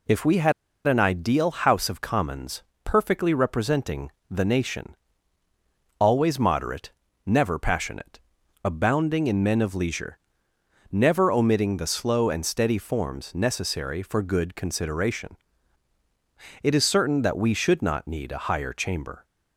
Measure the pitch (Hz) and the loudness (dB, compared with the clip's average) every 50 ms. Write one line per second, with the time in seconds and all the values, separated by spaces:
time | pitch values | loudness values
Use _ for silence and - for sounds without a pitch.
0 | _ - 107 - - 151 170 185 156 160 - _ _ _ _ _ _ 143 131 120 | _ 2 0 2 4 2 2 4 4 2 0 _ _ _ _ _ _ 2 4 4
1 | 104 95 92 87 82 113 123 156 156 175 - - - 135 117 92 - - 95 - | 4 4 2 0 0 0 2 2 2 0 -2 0 2 4 4 4 2 -4 -6 -6
2 | - - 117 107 85 71 67 67 65 - - - _ _ _ _ _ - - 214 | -6 -2 0 0 0 -2 -4 -10 -10 -12 -12 -14 _ _ _ _ _ 0 0 0
3 | - - 190 - - 170 160 127 131 - - 123 107 117 151 143 127 - 76 69 | 2 2 -2 -2 0 0 2 2 0 0 0 -4 0 0 -2 -2 -2 -4 -8 -8
4 | 71 71 _ _ _ _ 95 90 95 98 120 135 123 - - - - - - _ | -8 -12 _ _ _ _ -2 0 2 2 2 0 0 -2 -8 -10 -12 -14 -20 _
5 | _ _ _ _ _ _ _ _ _ _ _ _ _ _ _ _ _ _ _ _ | _ _ _ _ _ _ _ _ _ _ _ _ _ _ _ _ _ _ _ _
6 | 104 104 120 135 151 170 147 131 120 95 78 69 65 60 64 69 - - _ _ | 4 4 4 4 2 2 2 2 2 2 2 0 -2 -6 -8 -8 -12 -16 _ _
7 | _ _ _ _ _ 95 107 139 143 101 82 76 - - 90 82 - - 53 50 | _ _ _ _ _ 2 2 2 2 2 -2 -2 0 0 0 0 -2 -8 -10 -12
8 | - _ - - _ _ _ _ _ _ _ _ - 98 82 80 101 110 135 151 | -14 _ -20 -20 _ _ _ _ _ _ _ _ -4 -4 -2 2 2 2 2 2
9 | 160 156 156 160 156 131 101 98 98 104 110 113 113 101 95 92 90 85 82 - | 0 0 0 0 0 2 2 2 2 2 2 2 0 0 0 -2 -2 -2 -4 -6
10 | - - - _ _ _ _ _ _ _ _ _ _ _ _ _ _ - - 98 | -10 -12 -14 _ _ _ _ _ _ _ _ _ _ _ _ _ _ -4 0 2
11 | 120 151 170 185 190 185 101 120 117 113 113 101 104 101 101 87 82 - - - | 4 4 4 4 2 4 4 4 4 4 4 2 2 0 0 -2 -4 -6 -6 -4
12 | - 120 117 120 117 104 80 82 80 - - - 113 113 117 98 - - 131 117 | -2 0 0 2 2 0 0 -2 -4 -4 -2 0 0 0 0 -2 -2 -4 -4 -4
13 | 87 69 65 67 - - - 85 107 123 - - 92 - - - 69 67 73 87 | -2 -4 -6 -10 -12 -10 -4 -2 -2 -2 -2 -4 -6 -6 -6 -6 -6 -6 -6 -8
14 | 95 - - 107 101 90 98 90 85 87 - - - 87 - - 87 78 78 80 | -8 -4 -4 -4 -2 0 0 -2 -2 -2 -6 -8 -8 -6 -4 -4 -6 -4 -2 -2
15 | 95 117 117 - - - - _ _ _ _ _ _ _ _ _ _ _ _ _ | -2 -2 -4 -6 -14 -16 -20 _ _ _ _ _ _ _ _ _ _ _ _ _
16 | _ _ _ _ _ _ _ _ - - - - - 143 147 147 - - - 202 | _ _ _ _ _ _ _ _ -20 -20 -18 -2 -2 2 2 2 2 4 2 2
17 | 160 135 147 143 120 98 - 87 107 117 107 - - - - - 104 90 76 67 | 2 4 2 2 2 0 0 2 2 0 2 2 2 0 0 2 0 -2 -2 -2
18 | - - 82 78 69 64 69 69 - - 92 76 69 64 - - - 98 92 80 | -6 -8 -8 -8 -8 -8 -10 -8 -4 -2 -2 -2 -2 -8 -8 -6 -4 -4 -4 -4
19 | 69 - - - _ _ _ _ _ _ _ | -6 -10 -14 -16 _ _ _ _ _ _ _